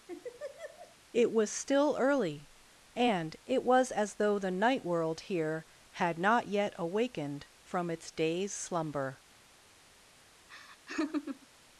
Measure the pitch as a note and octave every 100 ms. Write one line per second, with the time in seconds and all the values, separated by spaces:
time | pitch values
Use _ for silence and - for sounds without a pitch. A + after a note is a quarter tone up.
0 | - F4 B4 - D5 - D#5 - - -
1 | - - A#3 A3 G#3 - - C#4 D4 -
2 | B3+ C#4+ F#3 D3 - - - - - -
3 | B3 F#3 D#3+ - - B3+ - B3+ B3+ -
4 | G#3 - G#3 G3+ F#3+ F#3 A3+ C4+ F3 E3+
5 | D#3+ D#3+ - F3+ D#3 D#3+ - - - -
6 | F3+ D#3+ F#3+ A#3 - G3+ G3+ - E3+ G3+
7 | B3 - C#3+ C#3+ - - - F#3 F3 E3
8 | - - D#3+ E3+ G3 - - F3 D#3 C#3+
9 | C3+ C3 - - - - - - - -
10 | - - - - - - - - - D#4+
11 | D#4 D4+ C#4+ C4+ - - -